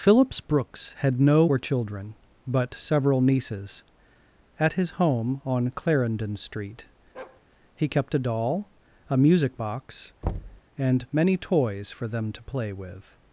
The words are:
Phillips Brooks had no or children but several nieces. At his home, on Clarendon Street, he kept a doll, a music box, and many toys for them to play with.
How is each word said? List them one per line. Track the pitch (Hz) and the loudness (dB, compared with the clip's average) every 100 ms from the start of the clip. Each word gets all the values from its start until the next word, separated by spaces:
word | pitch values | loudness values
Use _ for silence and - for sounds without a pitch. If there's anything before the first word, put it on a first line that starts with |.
Phillips | - 226 262 - | 6 6 4 0
Brooks | - 147 117 - - - | -2 -2 -2 -12 -14 -2
had | 139 127 | 0 4
no | 139 151 170 | 6 6 4
or | 131 | 2
children | - 131 107 101 101 110 _ _ | 0 -4 -2 -8 -12 -16 _ _
but | - 127 123 | -4 -2 -2
several | - - 151 139 131 | -8 -2 2 4 4
nieces. | 127 135 - 101 98 - _ _ _ _ _ _ _ - | 4 2 -2 -10 -10 -16 _ _ _ _ _ _ _ -2
At | 156 | 0
his | - 175 - | 0 -4 2
home, | 170 120 117 135 | 2 2 -2 -4
on | 135 127 123 | -2 -2 -2
Clarendon | - - 147 120 110 107 | -2 0 2 0 -2 -4
Street, | 104 - 110 101 117 - _ _ - - _ _ _ _ _ | -6 -8 -10 -10 -14 -20 _ _ -18 -18 _ _ _ _ _
he | 151 | 0
kept | 147 - | 0 0
a | 143 | -2
doll, | 123 113 117 175 208 _ _ _ _ | 0 -2 -2 -2 -6 _ _ _ _
a | 131 | 4
music | 147 180 131 - | 6 6 2 -4
box, | 107 117 - - - _ - - - - _ - | -8 -8 -12 -16 -16 _ -6 -6 -12 -20 _ -4
and | 131 127 127 | 0 0 0
many | 147 180 185 | 0 2 0
toys | - 175 120 101 101 | 0 0 0 -4 -10
for | - 117 | -10 -6
them | 113 110 | -4 -6
to | 104 | -8
play | - 135 110 | -8 -6 -6
with. | 98 92 95 - _ _ | -8 -12 -16 -20 _ _